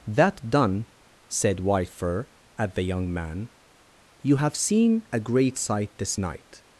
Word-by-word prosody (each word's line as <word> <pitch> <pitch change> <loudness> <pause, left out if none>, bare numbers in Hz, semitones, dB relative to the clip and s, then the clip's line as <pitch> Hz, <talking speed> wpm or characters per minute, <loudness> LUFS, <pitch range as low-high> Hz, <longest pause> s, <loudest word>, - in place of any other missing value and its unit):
That 115 - +3
done, 115 -6 +2 0.4
said 95 -2 +1
White 95 -1 +1
Fur 90 0 -4 0.3
at 105 -4 -3
the 90 - 0
young 90 -1 -3
man: 85 +6 -7 0.7
'You 140 +1 +4
have 150 +1 0
seen 225 +3 +4
a 115 - 0
great 130 +3 +2
sight 105 -1 -2
this 100 +1 -2
night. 95 -6 -8
105 Hz, 150 wpm, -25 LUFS, 95-130 Hz, 0.7 s, You